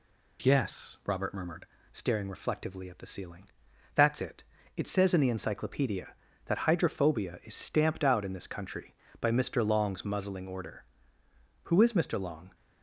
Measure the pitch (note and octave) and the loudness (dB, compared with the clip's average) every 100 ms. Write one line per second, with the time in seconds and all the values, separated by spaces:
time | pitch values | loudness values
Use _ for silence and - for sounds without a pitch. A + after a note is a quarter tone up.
0 | _ _ _ - B2 C#3 G2 - - - | _ _ _ 0 4 4 2 -8 -14 -10
1 | - F#2+ F#2+ G2 F2 E2 - _ _ - | -4 -2 -4 -6 -8 -10 -16 _ _ -4
2 | - A2 G2 F#2 - - G2 F#2+ F#2 F2+ | 0 0 -2 -4 -4 -4 -6 -8 -12 -12
3 | - - F2 E2+ G2+ _ _ _ _ - | -10 -8 -8 -12 -20 _ _ _ _ 4
4 | D3 - - - - - - - - - | 4 4 -8 -8 -20 -20 -12 -6 0 4
5 | F#3 E3+ C3 A2 - G2+ C3 - B2+ F#2+ | 6 6 4 2 -2 -2 -4 -2 -2 -2
6 | - - _ _ - B2+ - E3+ F3 - | -6 -20 _ _ -4 0 2 2 0 2
7 | D3 C3 F#2 E2 - - - D#3 D#3 D#3 | 2 2 -4 -8 -8 -8 0 2 2 2
8 | C#3+ A#2 G2 F#2+ - - F#2+ - - _ | 2 2 0 -8 -8 -8 -8 -10 -12 _
9 | _ - A#2 A#2 B2+ B2+ G#2+ G#2+ G#2 F#2+ | _ -4 0 2 2 0 2 2 2 -2
10 | G2+ G2+ G2 F#2+ F#2+ F#2 F2 - - _ | -4 -4 -4 -8 -6 -8 -8 -14 -20 _
11 | _ _ _ _ _ _ - E3+ A#3 G#3+ | _ _ _ _ _ _ 2 6 6 4
12 | - G#2 F2+ D#2+ F#2 _ _ _ | 0 -2 -4 -8 -16 _ _ _